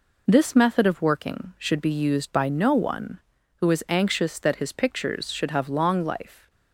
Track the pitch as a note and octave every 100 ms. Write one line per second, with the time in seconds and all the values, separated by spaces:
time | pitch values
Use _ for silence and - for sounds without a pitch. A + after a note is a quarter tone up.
0 | _ _ - A#3+ - B3 A#3 A#3+ G3 E3+
1 | D#3 D3 - - F#3 - - D#3 D#3 D3+
2 | D3 C#3+ - C#3+ C3+ C#3+ A3+ C#4+ - G#1+
3 | - - _ _ _ _ F3 E3 - F3
4 | G3 - E3 - D3+ - C#3 - B3+ -
5 | - - - - D3 D3+ C#3 C#3+ E3+ F#3
6 | D#3+ - - - _ _ _